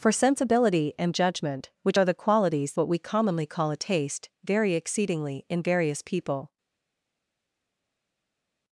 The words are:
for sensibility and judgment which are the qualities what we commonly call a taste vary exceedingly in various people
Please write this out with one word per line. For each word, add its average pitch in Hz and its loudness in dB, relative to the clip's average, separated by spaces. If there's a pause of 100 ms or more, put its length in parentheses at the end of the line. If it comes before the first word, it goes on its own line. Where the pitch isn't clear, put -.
for 226 4
sensibility 233 2
and 175 -2
judgment 160 -2 (140)
which 196 2
are 190 6
the 175 2
qualities 170 0
what 156 0
we 170 0
commonly 185 -2
call 156 -2
a 147 -6
taste 151 -4 (160)
vary 202 0
exceedingly 160 -4
in 170 -2
various 175 0
people 147 -6 (2250)